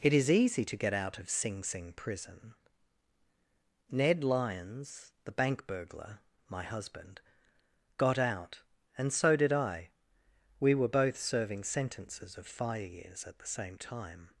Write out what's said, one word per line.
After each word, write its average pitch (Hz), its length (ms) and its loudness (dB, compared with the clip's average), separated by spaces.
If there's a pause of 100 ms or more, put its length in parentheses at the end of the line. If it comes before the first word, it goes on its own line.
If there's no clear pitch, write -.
It 147 120 6
is 139 180 6
easy 208 340 4
to - 100 -6
get 104 200 0
out 98 240 -2
of 95 100 -14
Sing 98 340 -2
Sing 87 300 -8
Prison. 107 600 -10 (1400)
Ned 147 320 4
Lyons, 123 880 -2 (140)
the - 60 -6
bank 131 360 0
burglar, 90 540 -10 (280)
my 92 140 -6
husband, 95 580 -10 (760)
got 131 200 4
out, 110 460 0 (340)
and 135 160 0
so 160 220 6
did 143 180 4
I. 98 360 0 (680)
We 139 140 6
were 131 140 4
both 135 320 4
serving 104 460 -2
sentences - 680 -6
of - 120 -12
fire 113 380 -4
years 90 420 -12
at 90 100 -14
the - 80 -20
same 95 320 -6
time. 87 520 -10 (120)